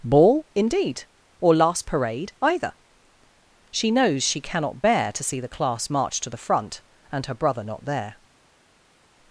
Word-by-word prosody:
Ball, 175 - +6
indeed! 225 - 0 0.4
or 170 -2 +6
last 165 +2 +3
parade, 155 - -3
either! 320 +6 +1 1.0
She 225 - 0
knows 225 - +3
she 155 +4 +2
cannot 145 +3 -5
bear 225 +3 +3
to 145 - -5
see 130 -1 -2
the 125 - -9
class 115 +2 -3
march 140 -2 -1
to - - -5
the - - -10
front, - - -2 0.3
and 140 -3 -5
her 135 - -6
brother 125 -4 -1
not 110 0 -10
there. 125 -8 -5
150 Hz, 155 wpm, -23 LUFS, 130-205 Hz, 1.0 s, Ball